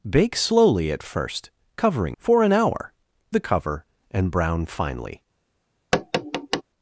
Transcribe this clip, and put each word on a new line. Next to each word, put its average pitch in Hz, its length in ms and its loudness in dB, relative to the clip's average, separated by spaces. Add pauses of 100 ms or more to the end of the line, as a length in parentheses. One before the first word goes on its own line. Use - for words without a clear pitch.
Bake 170 260 4
slowly 139 560 2
at 73 120 -6
first, - 480 -8 (240)
covering 113 420 -2
for 233 240 2
an 202 100 4
hour. 208 400 0 (400)
The 220 80 2
cover, 76 460 -2 (240)
and 92 200 0
brown 85 360 0
finely. 65 560 -8 (1600)